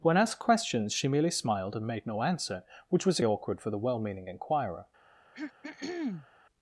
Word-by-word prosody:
When 165 +2 +6
asked 220 +2 +4
questions, 170 - +3
she 140 - +2
merely 145 +4 +4
smiled 105 - 0
and 110 -1 -4
made 115 -2 -5
no 110 -2 -2
answer, 125 - -1 0.3
which 180 -1 +3
was 185 -4 +4
awkward 105 -3 +1
for - - -6
the 105 -1 -3
well 125 +2 0
meaning 95 -4 -6
inquirer. 90 - -3
115 Hz, 165 wpm, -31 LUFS, 105-170 Hz, 0.3 s, When